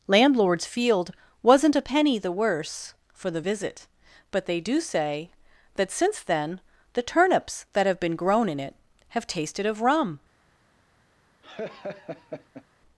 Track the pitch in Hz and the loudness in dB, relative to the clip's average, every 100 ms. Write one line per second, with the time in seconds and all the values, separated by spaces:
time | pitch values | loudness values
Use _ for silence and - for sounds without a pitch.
0 | - 202 277 254 190 170 - 240 240 202 | 4 6 6 6 4 2 -2 -2 2 2
1 | 170 - _ _ 220 269 302 285 - 277 | -2 -10 _ _ 4 6 6 2 0 0
2 | 294 226 190 175 226 160 156 - - _ | 2 0 -2 -2 0 -2 -6 -12 -16 _
3 | _ - 185 165 165 208 180 - - _ | _ -8 -6 -4 -4 -4 -6 -10 -20 _
4 | _ - _ 196 185 170 170 294 320 180 | _ -20 _ -6 -2 -4 -2 -2 -2 -2
5 | 151 147 165 _ _ _ _ - 190 - | -2 -4 -10 _ _ _ _ -4 -4 0
6 | 370 415 - 160 151 185 _ _ _ - | -2 -2 -2 -2 -2 -8 _ _ _ -8
7 | 240 320 370 285 - - - 202 196 180 | -2 2 4 2 0 -16 -6 0 0 0
8 | 175 165 180 214 214 143 139 - _ _ | -2 -2 0 0 0 -4 -10 -14 _ _
9 | _ 233 - 175 151 - 202 214 240 311 | _ -8 -6 -6 -6 -4 -4 0 0 2
10 | 233 147 _ _ _ _ _ _ _ _ | -2 -6 _ _ _ _ _ _ _ _
11 | _ _ _ _ - - 214 - - - | _ _ _ _ -20 -14 -14 -12 -14 -14
12 | - 156 _ 156 _ 131 _ _ _ | -14 -16 _ -16 _ -20 _ _ _